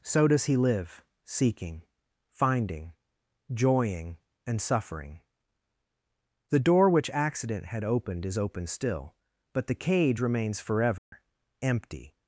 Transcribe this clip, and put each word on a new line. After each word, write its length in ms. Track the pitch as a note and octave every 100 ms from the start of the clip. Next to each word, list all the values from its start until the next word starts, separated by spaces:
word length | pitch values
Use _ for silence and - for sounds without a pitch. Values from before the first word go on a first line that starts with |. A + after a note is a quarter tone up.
So 260 | - D#3 D3+
does 180 | D3
he 120 | - C3
live, 460 | B2+ G#2 E2+ - _ _
seeking, 600 | - - B2+ G#2 F2 D#2+ - _ _ _ _
finding, 640 | - C3+ B2+ G#2 D#2 D#2+ - _ _ _ _ -
joying 640 | A#2+ C3 C3 A#2 F2 E2 E2+ _ _ -
and 140 | A2+
suffering. 600 | - A#2+ - D#2+ D2 D#2+ _ _ _ _ _ _ _ _ _ _ _ _ _
The 100 | C#3+
door 300 | C3 F3+ F#3+
which 200 | E3 -
accident 560 | C#3 D3+ - A2+ G#2 F2+
had 160 | A2+
opened 420 | G#2 A#2+ - F2
is 120 | F#2+ G2
open 300 | G2+ F#2+ E2+
still, 460 | - B2+ E2 C2+ _ _ _ _
but 140 | C3 B2
the 80 |
cage 460 | B2+ - F#3 D3+ A#2+
remains 400 | B2 A#2+ A2 G#2
forever 640 | - A2 A#2+ G2+ _ - _ _ _ _
empty! 540 | C3 A#2 - D2 B1 _